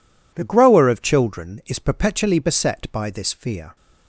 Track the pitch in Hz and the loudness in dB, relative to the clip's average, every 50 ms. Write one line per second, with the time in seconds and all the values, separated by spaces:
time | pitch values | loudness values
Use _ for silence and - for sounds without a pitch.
0 | _ _ _ _ _ _ _ - 170 - 202 233 254 254 226 175 139 123 117 - | _ _ _ _ _ _ _ -10 -8 0 2 4 6 6 6 6 6 4 2 0
1 | - - 151 139 123 107 92 - 85 87 98 113 _ - 127 - _ - 135 - | -2 0 2 2 2 0 -4 -10 -14 -14 -14 -16 _ -12 -12 -6 _ -4 -2 0
2 | - 214 - - 214 208 180 165 - 175 - - - 147 - - - - - 110 | -2 -2 -2 -2 -2 0 0 0 0 -2 -4 -2 -2 -4 -4 -4 -14 -10 -8 -6
3 | 107 107 95 107 95 - - _ - 127 107 85 78 78 - _ _ _ _ _ | -8 -6 -8 -8 -10 -10 -10 _ -8 -8 -8 -8 -12 -18 -20 _ _ _ _ _
4 | _ | _